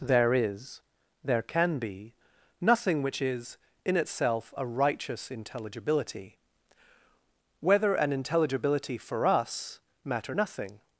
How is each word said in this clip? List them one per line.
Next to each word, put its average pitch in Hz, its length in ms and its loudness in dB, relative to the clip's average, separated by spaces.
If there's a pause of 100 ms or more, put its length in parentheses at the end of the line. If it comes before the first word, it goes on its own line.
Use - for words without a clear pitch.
There 123 320 6
is, 113 480 0 (420)
there 117 200 2
can 170 340 0
be, 107 380 -6 (440)
nothing 175 440 2
which 135 180 -2
is 127 360 -4 (280)
in 180 100 2
itself 120 600 0
a 127 100 -4
righteous 123 640 -2
intelligibility 110 1080 -6 (1200)
whether 196 340 4
an 143 180 2
intelligibility 135 840 0
for 120 280 -4
us, - 540 -2 (240)
matter 127 320 -4
nothing. 104 460 -4 (200)